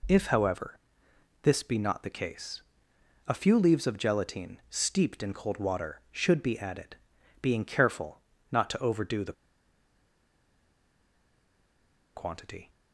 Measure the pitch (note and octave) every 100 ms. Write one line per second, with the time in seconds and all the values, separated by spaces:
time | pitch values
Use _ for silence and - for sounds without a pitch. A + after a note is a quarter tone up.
0 | - F#3+ - A2+ G2+ F2+ - - _ _
1 | _ _ _ _ D3+ C#3 - A2 G#2 -
2 | - - F2 - - - _ _ _ _
3 | _ _ - B2 F#3+ A3+ F3 D#3+ C3 G#2
4 | A2+ G#2 F#2 G2+ F2 - _ - - G3
5 | F3 - G2+ - G#2+ G2+ F#2+ F#2 D#2+ -
6 | _ - - E3 C3 A2 G2 F#2 - -
7 | _ _ _ _ C3 A#2 G#2 - B2 -
8 | D#2 - _ _ _ A#2+ G#2+ - B2 G#2+
9 | G2+ G#2+ G2 - _ _ _ _ _ _
10 | _ _ _ _ _ _ _ _ _ _
11 | _ _ _ _ _ _ _ _ _ _
12 | _ - F2 E2+ - F2+ - _ _